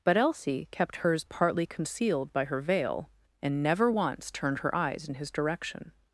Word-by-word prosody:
But 175 +2 +6
Elsie 220 - +2
kept 180 -1 -1
hers 160 -2 +4
partly 170 -1 +2
concealed 165 - -1
by 135 0 +1
her 135 -2 -3
veil, 180 -1 0 0.3
and 140 +1 0
never 200 +11 +5
once 210 -4 0
turned 140 -2 -1
her - - 0
eyes 170 -2 -1
in 140 - -5
his 145 +1 -7
direction. 155 +3 -3
160 Hz, 175 wpm, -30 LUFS, 140-180 Hz, 0.3 s, But